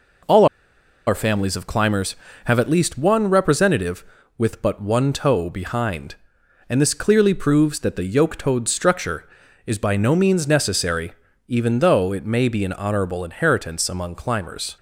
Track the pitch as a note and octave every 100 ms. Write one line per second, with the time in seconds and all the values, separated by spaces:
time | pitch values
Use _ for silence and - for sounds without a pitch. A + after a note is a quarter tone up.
0 | _ _ - G3+ G3 _ _ _ _ _
1 | - G2 A2+ G#2 G2 F2+ - A2+ G#2+ G2+
2 | F#2+ - - - - A#2+ A#2+ F3 D#3+ -
3 | E3 A3 G3+ F#3+ F#3 C#3+ G3 C3 F2+ F2+
4 | - - _ - A2+ - G#2+ G2 G2+ A#2
5 | C#3 C3+ D3 G#2+ E2+ F#2 F#2 A#2+ A#2 D#2+
6 | C#2 - _ _ _ _ _ B2 D3 -
7 | - G#3+ G3+ F#3 C#3+ D3 D3+ D3 G#2+ -
8 | F#2 A#2+ D#3+ - C#3+ B2+ A2+ - F3+ F3+
9 | F2+ D#2 - _ _ _ - G#2+ G#2+ G2+
10 | A2 E3+ F#3+ F#3 C#3 D3+ - F#2+ F2+ E2
11 | E2+ _ _ _ _ A#2+ A#2 A#2+ F3+ C3
12 | F#2 G2 E2+ A#2 B2+ A2+ F#2+ F#2 G2+ G#2
13 | F#2 F2+ E2+ - D#3+ A#2 - E2 - F2+
14 | F2 E2+ - A2+ D#2+ G#1+ - -